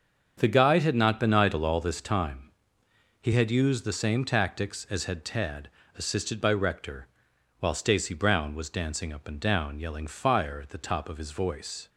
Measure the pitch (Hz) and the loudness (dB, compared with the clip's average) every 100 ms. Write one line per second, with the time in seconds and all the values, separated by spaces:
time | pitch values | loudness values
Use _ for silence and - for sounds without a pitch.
0 | _ _ _ - 120 131 135 170 156 120 | _ _ _ 0 4 6 6 6 4 4
1 | 110 110 113 107 101 82 80 82 85 - | 4 4 4 6 6 4 0 2 0 -4
2 | - 101 78 67 67 _ _ _ _ _ | -2 -2 0 -6 -16 _ _ _ _ _
3 | _ _ - 120 110 123 135 127 107 - | _ _ 0 2 2 2 2 0 -4 -2
4 | 110 113 131 117 92 - 101 - - 95 | 0 0 2 0 0 -2 -6 -6 -6 -6
5 | - 85 - 117 85 71 73 _ _ - | -4 -6 -6 -4 -4 -6 -14 _ _ -10
6 | - 107 - 110 110 104 95 - - 67 | -6 -4 -4 -2 0 2 0 -4 -12 -14
7 | 64 _ _ _ _ _ 90 78 - 98 | -18 _ _ _ _ _ -2 0 0 0
8 | - 82 104 92 73 73 78 90 78 78 | 0 0 2 2 0 -8 -6 -6 -4 -6
9 | 82 76 - 76 107 95 73 73 82 76 | -8 -10 -10 -4 0 0 -2 -8 -8 -8
10 | 78 - 131 117 73 71 71 - - 80 | -10 -2 2 2 0 -8 -12 -14 -4 -4
11 | - 80 73 85 92 76 - - - | -4 -10 -10 -4 -4 -4 -12 -14 -16